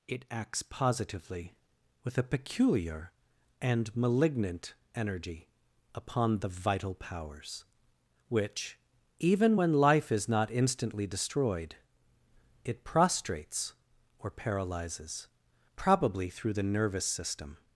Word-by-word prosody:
It 125 0 -6
acts 115 -2 -4
positively, 100 - -3 0.5
with 125 +1 -7
a 125 - +4
peculiar 125 - 0 0.5
and 115 -3 0
malignant 120 - +1 0.2
energy, 90 -7 -6 0.5
upon 115 -3 0
the 105 - -3
vital 95 +1 -2
powers, 75 -5 -10 0.6
which, 105 -3 -2 0.4
even 210 +5 +6
when 175 -4 +4
life 145 0 +6
is 110 0 +1
not 110 -1 +2
instantly 120 -4 0
destroyed, 95 - -1 0.9
it - - -6
prostrates 165 - +2 0.5
or - - -6
paralyzes, 85 -5 -5 0.5
probably 100 - +3
through 105 +4 -4
the 105 - -1
nervous 100 -1 0
system. 75 +1 -3
110 Hz, 100 wpm, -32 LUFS, 90-125 Hz, 0.9 s, even